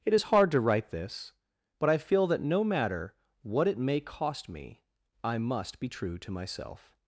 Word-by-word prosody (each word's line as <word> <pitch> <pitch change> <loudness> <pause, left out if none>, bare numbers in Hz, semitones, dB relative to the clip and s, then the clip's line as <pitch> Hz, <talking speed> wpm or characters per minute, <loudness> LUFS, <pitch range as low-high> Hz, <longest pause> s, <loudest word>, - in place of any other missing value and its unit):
It 220 - +4
is 215 0 +4
hard 200 -6 +7
to 135 - +5
write 110 -2 +2
this, 80 0 -8 0.5
but 155 - +3
I 155 - +6
feel 190 +5 +3
that 170 - +1
no 175 +9 +2
matter 110 - -1 0.3
what 140 - +1
it 200 - +1
may 140 +3 0
cost 150 0 -6
me 75 -6 -15 0.4
I 115 0 -1
must 120 +2 -4
be 130 - -4
true 90 -7 -7
to 100 - -12
myself. 95 +1 -9
130 Hz, 195 wpm, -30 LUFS, 105-165 Hz, 0.5 s, hard